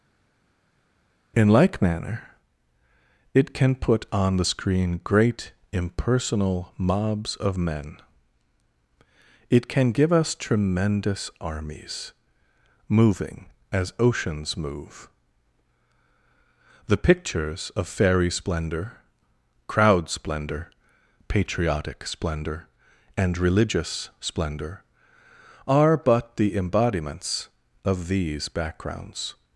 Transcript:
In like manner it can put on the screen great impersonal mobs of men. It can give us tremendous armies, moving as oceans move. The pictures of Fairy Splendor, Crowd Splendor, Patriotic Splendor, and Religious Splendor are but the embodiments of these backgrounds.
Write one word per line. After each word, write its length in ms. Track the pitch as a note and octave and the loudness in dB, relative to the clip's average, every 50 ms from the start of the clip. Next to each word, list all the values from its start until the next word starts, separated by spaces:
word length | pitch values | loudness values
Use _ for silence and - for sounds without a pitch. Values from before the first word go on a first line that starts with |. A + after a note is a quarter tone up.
| _ _ _ _ _ _ _ _ _ _ _ _ _ _ _ _ _ _ _ _ _ _ _ _ _ _ - | _ _ _ _ _ _ _ _ _ _ _ _ _ _ _ _ _ _ _ _ _ _ _ _ _ _ 2
In 140 | A#2 G#2+ G#2 | 4 6 8
like 320 | G#2+ A#2+ F3 F#3+ - - | 8 8 6 4 4 0
manner 420 | G#2 F2 E2+ E2 - F2+ A2 - - - _ _ _ _ _ _ _ _ _ _ _ _ _ _ _ _ _ _ _ _ _ | 0 0 0 -2 -6 -8 -8 -8 -10 -20 _ _ _ _ _ _ _ _ _ _ _ _ _ _ _ _ _ _ _ _ _
it 200 | C3 C#3 - - | 4 4 4 2
can 220 | - C3+ C3 C3 | 2 2 2 2
put 300 | B2+ - - A2+ A2 - _ - | 2 2 2 2 2 0 _ 0
on 240 | G2+ F#2+ F#2+ F#2+ | 0 2 2 2
the 80 | F#2 | 2
screen 580 | F2 - - - - G2 F#2 F#2 F#2 F2 F2 E2+ | 0 0 -2 -4 -2 0 0 2 0 0 -2 -4
great 500 | _ - G2 G#2 A2+ A#2+ A#2+ - - - _ _ _ _ | _ 2 4 4 4 4 0 -4 -14 -18 _ _ _ _
impersonal 1000 | - F#2 F2+ F2 _ - - A#2 B2 B2+ - - A#2+ G#2 G2 F#2+ F#2 F2+ F2 - _ | -4 -4 -4 -2 _ -4 -2 0 0 0 0 -2 0 0 2 0 0 -2 -6 -10 _
mobs 600 | - F#2 F2+ F#2 G2+ G#2+ A2 G#2+ G#2 G#2+ - - | -2 0 0 0 0 0 -2 -4 -4 -6 -8 -8
of 200 | - - G2+ F#2 | -4 -4 -2 -2
men. 400 | F#2 F2 E2 D#2 D2 D2 D2+ E2+ - _ _ _ _ _ _ _ _ _ _ _ _ _ _ _ _ _ _ _ _ _ _ _ _ _ _ _ _ _ _ | 0 -2 -2 -4 -6 -8 -12 -16 -18 _ _ _ _ _ _ _ _ _ _ _ _ _ _ _ _ _ _ _ _ _ _ _ _ _ _ _ _ _ _
It 180 | B2+ B2 - | 2 2 2
can 260 | - - C#3 B2+ B2 | 2 -2 0 0 0
give 200 | A2 C#3 D3 E3 | 2 2 2 4
us 220 | F3 E3 D#3+ - - | 4 2 0 0 -6
tremendous 960 | _ - - B2 G#2+ G2+ F#2+ F#2 F2 G2 G#2 G#2 G2+ G2+ G#2 G2 - - - _ _ | _ -4 -2 0 0 2 0 0 0 0 0 0 0 -2 -2 -4 -4 -8 -14 _ _
armies, 720 | - E2 D#2 D#2 D#2 D2+ D2+ - - - - - - - _ _ _ _ _ _ _ _ _ _ _ _ _ _ _ | -8 -8 -8 -6 -8 -10 -12 -14 -14 -14 -12 -12 -14 -16 _ _ _ _ _ _ _ _ _ _ _ _ _ _ _
moving 600 | _ G#2 A2 A2+ A2 F#2+ - - - - - - - _ _ _ _ | _ 4 6 6 6 4 2 -4 -10 -10 -16 -20 -20 _ _ _ _
as 220 | - F#2+ F2+ F2+ - - | -2 -2 -2 -2 -2 2
oceans 600 | A#2 B2 A#2 - - - D#2 D2+ D2+ - - F2+ | 2 2 2 0 -4 -4 -6 -6 -8 -8 -8 -6
move. 500 | D#2 C#2+ C#2+ D2 C#2+ - - - - _ _ _ _ _ _ _ _ _ _ _ _ _ _ _ _ _ _ _ _ _ _ _ _ _ _ _ _ _ _ _ _ _ _ _ _ | -6 -8 -8 -10 -14 -16 -18 -20 -20 _ _ _ _ _ _ _ _ _ _ _ _ _ _ _ _ _ _ _ _ _ _ _ _ _ _ _ _ _ _ _ _ _ _ _ _
The 120 | - G#2+ - | 0 0 2
pictures 720 | - - F3+ F3+ - - - F2 D#2 D#2 D#2+ - - - | 4 2 2 2 0 -6 -4 -4 -4 -4 -6 -8 -12 -6
of 180 | - G#2+ F2 - | -6 -6 -6 -6
Fairy 420 | - - A2 F#2 F#2 F#2 F2+ F2 | -2 0 2 4 4 2 2 0
Splendor, 680 | - - - G2+ F2 E2 E2 D#2+ E2 D#2+ F#2 A#2 - - _ _ _ _ _ _ _ _ _ _ _ _ _ | -2 -4 -4 -4 -4 -2 -4 -4 -6 -6 -8 -10 -14 -18 _ _ _ _ _ _ _ _ _ _ _ _ _
Crowd 440 | - - A2 G#2+ G#2+ G2 F2+ E2 - | -4 0 2 4 4 4 2 0 -4
Splendor, 600 | - - - - D2+ D2+ D2+ D2+ D#2 D2+ D#2+ - _ _ _ _ _ _ _ _ _ _ _ _ | -10 -8 -6 -6 -6 -6 -6 -8 -8 -8 -10 -14 _ _ _ _ _ _ _ _ _ _ _ _
Patriotic 800 | - G#2+ F2+ - - - F2 D#2+ D2 D2 C#2+ C#2+ C#2 _ - | 0 0 0 0 -2 -2 0 0 0 -2 -4 -8 -12 _ -12
Splendor, 640 | - - _ - E2+ D#2 D2+ D2+ D#2+ D#2 E2 - _ _ _ _ _ _ _ _ _ _ | -12 -8 _ -4 -4 -4 -4 -6 -6 -8 -8 -12 _ _ _ _ _ _ _ _ _ _
and 220 | - F#2+ F2+ E2+ E2+ | 0 0 0 2 2
Religious 720 | F2+ F2+ F2+ G#2 A2+ G#2+ - F2 D#2 - - - - - _ _ | 2 4 4 4 2 2 0 -2 -2 -4 -10 -10 -12 -14 _ _
Splendor 640 | - - _ F#2 E2 D2+ D2+ D2 D2+ D#2 F#2 - _ _ _ _ _ _ _ _ _ _ _ - - - - - - | -12 -8 _ -4 -4 -4 -6 -8 -10 -10 -12 -14 _ _ _ _ _ _ _ _ _ _ _ -20 -20 -20 -20 -16 -2
are 300 | - C3+ D3 D3+ D#3 D#3+ | 2 4 4 6 4 4
but 400 | D3+ - B2 A#2 A#2 - - _ | 4 4 4 4 4 2 -6 _
the 180 | - G#2+ G#2 G2 | 0 0 0 2
embodiments 960 | G2+ F2+ F2 - G#2 A#2 A#2+ G#2+ E2+ D#2 D2 D2+ F2 - - - - - _ _ _ _ _ _ _ _ | -2 -4 0 0 2 2 2 0 -2 -6 -6 -10 -10 -10 -8 -8 -8 -10 _ _ _ _ _ _ _ _
of 220 | G2 F#2+ F2+ E2+ E2+ | -2 -2 -2 -2 -2
these 420 | F#2+ G2 F2+ D#2 D2 D2 - - | 0 0 0 -2 -4 -6 -8 -6
backgrounds. 840 | _ E2+ E2 D#2+ - _ - D#2+ E2+ - - F#2+ - - - - - _ _ _ _ | _ -6 -6 -6 -8 _ -10 -10 -10 -10 -14 -14 -12 -10 -10 -10 -12 _ _ _ _